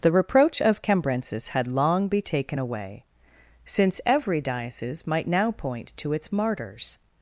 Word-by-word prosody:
The 165 - +5
reproach 265 - +4
of 215 -1 +3
Cambrensis 130 - -1
had 130 -2 -1
long 155 +10 +2
be 205 +1 0
taken 145 -6 -2
away, 110 -6 -7 0.6
since 190 -2 +4
every 240 - +2
Diocese 125 +1 -4
might 160 0 -2
now 190 +6 +2
point 130 - -8
to 150 -1 -4
its 155 +5 -2
martyrs. 210 +1 -3
160 Hz, 150 wpm, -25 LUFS, 130-200 Hz, 0.6 s, The